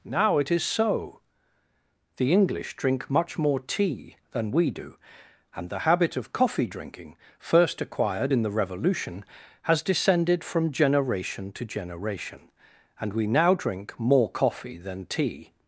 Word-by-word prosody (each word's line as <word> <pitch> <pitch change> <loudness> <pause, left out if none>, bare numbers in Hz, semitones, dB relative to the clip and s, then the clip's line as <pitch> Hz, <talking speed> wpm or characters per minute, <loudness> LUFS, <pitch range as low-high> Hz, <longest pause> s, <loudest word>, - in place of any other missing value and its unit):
Now 210 -4 +2
it 140 - -1
is 170 -1 +2
so. 220 -2 -1 1.0
The 130 +5 +2
English 195 0 +2
drink 130 0 -1
much 165 +5 0
more 145 -4 +1
tea 135 - -3 0.2
than 110 -2 -3
we 160 -1 +3
do; 100 - -12 0.6
and 90 +2 -8
the - - -5
habit 170 +1 +3
of - - -6
coffee 255 -1 +2
drinking, - - -12 0.2
first 170 0 +3
acquired 105 +8 -1
in 125 -4 +3
the 105 - -1
Revolution, 100 - -2 0.4
has 165 -1 +2
descended 175 -2 +2
from 165 -2 0
generation 135 -10 0
to 120 - -7
generation, 100 -1 -7 0.5
and 105 -2 -4
we 110 -1 -1
now 165 - +5
drink 100 - -6
more 120 -1 +4
coffee - - -2
than 95 +1 -9
tea. - - -4
135 Hz, 145 wpm, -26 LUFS, 105-170 Hz, 1.0 s, now